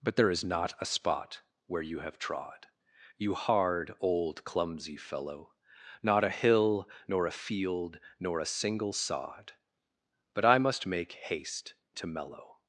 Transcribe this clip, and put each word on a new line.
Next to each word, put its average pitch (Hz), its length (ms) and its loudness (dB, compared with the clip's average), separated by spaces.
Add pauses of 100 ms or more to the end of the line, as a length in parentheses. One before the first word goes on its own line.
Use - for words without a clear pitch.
"But 113 120 0
there 107 160 8
is 85 120 0
not 87 360 0
a - 60 -4
spot - 560 -2 (260)
where 87 140 -2
you 80 180 -6
have 78 180 -10
trod. 69 500 -8 (500)
You 104 180 0
hard, 92 640 2
old 85 440 0
clumsy 80 540 -4
fellow, 71 560 -10 (500)
Not 104 200 4
a 98 60 2
hill, 107 600 4 (180)
nor 92 180 2
a 82 60 -2
field, 90 680 -4 (200)
nor 87 200 -2
a 80 60 -2
single 107 480 -2
sod, - 600 -6 (800)
But 104 120 2
I 123 120 10
must 131 280 0
make 87 280 -2
haste - 600 -8 (220)
to - 120 -8
mellow. 76 500 -10 (120)